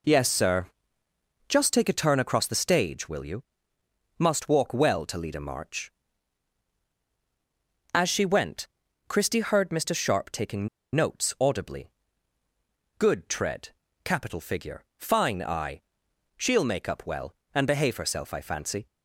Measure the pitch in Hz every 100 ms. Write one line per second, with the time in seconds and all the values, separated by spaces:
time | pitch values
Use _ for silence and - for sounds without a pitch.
0 | - 147 123 - 95 92 90 _ _ _
1 | _ _ _ _ _ 277 277 247 202 -
2 | 156 139 120 120 - - - 175 90 65
3 | - 76 69 104 _ _ _ _ _ _
4 | _ _ 165 151 - 147 123 123 147 92
5 | 73 87 82 76 71 65 - - - _
6 | _ _ _ _ _ _ _ _ _ _
7 | _ _ _ _ _ _ _ _ _ 170
8 | 180 - 196 190 92 - - _ _ _
9 | _ - 202 226 208 202 190 165 - 175
10 | - 98 - - 107 101 104 _ _ 143
11 | 156 - - - 135 127 82 69 65 _
12 | _ _ _ _ _ _ _ _ _ _
13 | 214 110 - - 87 64 - _ _ _
14 | - 180 - 85 - 92 73 - _ _
15 | - 226 165 92 85 82 73 73 _ _
16 | _ _ _ _ - 247 131 90 - 82
17 | - 73 65 _ _ 143 135 143 143 -
18 | 82 80 71 76 - 78 76 104 - _